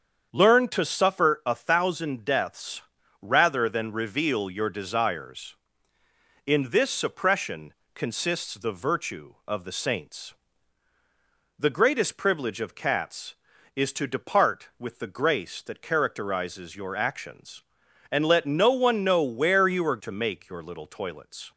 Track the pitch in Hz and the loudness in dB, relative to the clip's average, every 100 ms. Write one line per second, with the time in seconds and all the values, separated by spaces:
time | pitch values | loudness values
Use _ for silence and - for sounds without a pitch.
0 | _ _ _ 120 208 240 247 - 160 - | _ _ _ 6 8 8 6 0 -2 2
1 | 190 185 160 147 - 120 - 170 185 151 | 2 4 2 2 -2 -2 2 2 2 -2
2 | 160 127 104 135 92 - - - _ _ | -6 -4 0 0 0 -6 -14 -14 _ _
3 | _ _ 98 135 170 135 113 113 110 107 | _ _ 2 6 6 4 0 0 -2 -4
4 | 113 110 160 117 98 92 107 98 95 113 | -4 -2 0 0 -2 -2 -2 -2 -2 0
5 | 113 85 65 65 - _ _ _ _ _ | 0 0 -10 -16 -18 _ _ _ _ _
6 | _ _ _ _ - 147 127 185 269 - | _ _ _ _ 0 0 2 0 0 -2
7 | 151 - 185 190 - 82 76 _ _ - | -4 -2 0 0 -2 -10 -12 _ _ -8
8 | 123 - 175 170 - 104 95 92 131 175 | -6 -4 -4 -4 -6 -6 -6 -4 -2 -2
9 | - 85 73 _ - 104 90 - 139 104 | -4 -10 -14 _ -8 -6 -6 -6 -2 -4
10 | 73 - - _ _ _ _ _ _ _ | -6 -18 -18 _ _ _ _ _ _ _
11 | _ _ _ _ _ _ 147 147 240 269 | _ _ _ _ _ _ -2 4 2 2
12 | 185 - 196 170 117 196 104 - 147 107 | -4 0 -2 0 -4 -6 -10 -4 -2 -2
13 | 80 - - - _ _ _ - 135 - | -2 -12 -16 -18 _ _ _ -4 -4 -2
14 | 135 123 - 202 143 95 - _ 120 _ | -4 -6 0 4 4 0 -14 _ -12 _
15 | 110 92 151 135 87 - - 107 - 160 | -10 -2 0 0 -4 -12 -12 -14 -2 0
16 | 131 - 101 95 90 95 85 90 95 98 | 0 -2 -4 -2 -4 -8 -14 -10 -8 -4
17 | 120 - - - - - _ _ _ _ | -4 -4 -16 -16 -20 -20 _ _ _ _
18 | _ 143 156 170 147 151 220 262 247 220 | _ -2 4 4 4 4 4 4 2 2
19 | 190 180 139 113 160 196 185 185 160 120 | 2 2 0 0 2 4 4 2 0 -2
20 | 110 98 113 95 - 87 80 82 78 - | -6 -4 -4 -4 -10 -12 -10 -12 -12 -6
21 | 92 73 - - - | -6 -6 -16 -18 -16